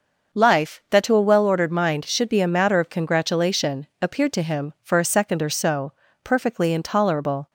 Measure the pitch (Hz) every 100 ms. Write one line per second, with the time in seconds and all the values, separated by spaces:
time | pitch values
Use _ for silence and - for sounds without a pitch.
0 | _ _ _ 208 226 165 156 - _ 202
1 | 202 220 202 208 208 185 170 170 170 151
2 | - - 233 214 175 175 202 185 165 180
3 | 160 165 160 170 175 196 156 139 143 _
4 | 180 - 285 190 160 151 143 - - 175
5 | 170 208 208 170 151 - 170 147 139 _
6 | _ _ - 254 240 - 170 165 - 208
7 | 208 151 147 139 143